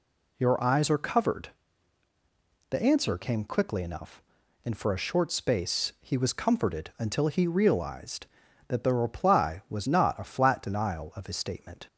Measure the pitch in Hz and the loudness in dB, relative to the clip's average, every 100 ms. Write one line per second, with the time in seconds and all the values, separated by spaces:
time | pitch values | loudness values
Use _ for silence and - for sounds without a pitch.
0 | _ _ _ _ 127 123 123 139 147 147 | _ _ _ _ 2 4 2 2 2 0
1 | - 233 202 - - _ _ _ _ _ | 2 0 2 -4 -8 _ _ _ _ _
2 | _ _ _ _ _ _ _ 107 240 302 | _ _ _ _ _ _ _ 0 2 2
3 | - 95 - 113 104 - 202 98 87 78 | 2 -2 -2 -2 -2 -2 0 -2 -4 -8
4 | 87 - _ _ _ _ 120 107 110 92 | -10 -18 _ _ _ _ -8 -2 -2 -2
5 | - 180 175 - - 107 82 - - _ | 0 -2 -2 -2 0 0 0 -4 -4 _
6 | - 131 127 - - 233 101 78 - - | -4 0 0 0 0 2 0 -2 -8 -6
7 | 110 - 151 - 175 175 208 104 73 65 | -4 0 0 0 0 4 4 4 -2 -8
8 | - - - _ _ _ _ 123 131 123 | -12 -14 -16 _ _ _ _ 0 2 2
9 | 120 - 185 180 78 90 _ 107 113 175 | 0 0 4 4 2 -4 _ -6 0 2
10 | 110 - 95 - 131 127 110 104 107 82 | 2 0 -8 2 2 2 -4 -2 -2 -4
11 | 78 - 95 92 - 87 - - - | -8 -10 -8 -6 -6 -8 -10 -16 -18